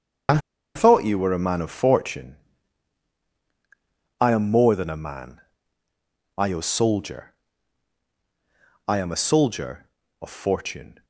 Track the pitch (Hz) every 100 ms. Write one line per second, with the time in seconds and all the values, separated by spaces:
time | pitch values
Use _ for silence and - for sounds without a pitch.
0 | _ _ - 151 - _ _ - 226 240
1 | 107 104 95 92 92 87 82 - 131 127
2 | - - 64 69 _ _ _ _ _ _
3 | _ _ _ _ _ _ _ _ _ _
4 | _ _ 123 113 104 113 120 98 82 78
5 | 78 69 64 62 _ _ _ _ _ _
6 | _ _ _ - 98 85 - - 113 104
7 | 95 64 - _ _ _ _ _ _ _
8 | _ _ _ _ _ _ _ _ - 101
9 | 87 85 - 156 139 - 65 67 _ _
10 | _ _ - - - 92 - 73 - -